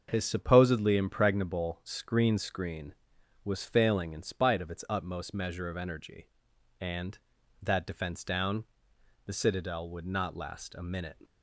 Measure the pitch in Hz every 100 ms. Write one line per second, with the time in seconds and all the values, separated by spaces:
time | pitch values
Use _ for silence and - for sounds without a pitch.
0 | - - - - - 127 127 120 104 101
1 | 95 - 104 101 90 87 85 - - -
2 | - 117 117 107 - - 90 80 73 -
3 | _ _ _ _ 104 95 - 120 113 101
4 | 87 80 - - 127 104 82 82 - 104
5 | 92 90 - 101 90 87 87 85 90 80
6 | - - - _ _ _ _ _ 90 87
7 | 92 - _ _ _ _ - 95 87 -
8 | 90 87 - 90 95 107 113 _ _ _
9 | _ _ - 98 117 95 87 85 85 87
10 | 87 95 90 80 76 - - - 87 92
11 | 82 - - _